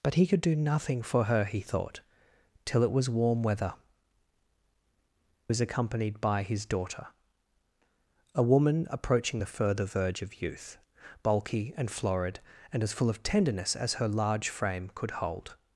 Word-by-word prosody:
But 140 - +1
he 180 +3 +8
could 190 0 +3
do 165 -1 +3
nothing 150 -3 0
for 120 0 +2
her, 110 -2 +3
he 105 0 -4
thought, - - -5 0.6
till 120 - +3
it 120 - +3
was 130 0 +2
warm 115 0 +2
weather. 105 -2 0 1.7
Was 115 +1 +1
accompanied 110 -3 -2
by 105 -2 +1
his 105 +1 -3
daughter, 95 -3 -4 1.3
a 125 - +4
woman 150 +6 +5
approaching 125 -4 0
the 100 - -2
further 100 -1 0
verge 95 -2 -2
of 100 0 -11
youth, - - -7 0.5
bulky 110 +4 0
and 125 -8 -3
florid, 90 -2 -2 0.3
and 110 - -1
as 105 -1 -1
full 120 +1 +2
of 110 0 -4
tenderness 135 - +2
as 120 - 0
her 115 - -1
large 105 0 0
frame 95 -2 -4
could - - -6
hold. - - -6
110 Hz, 155 wpm, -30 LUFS, 105-125 Hz, 1.7 s, he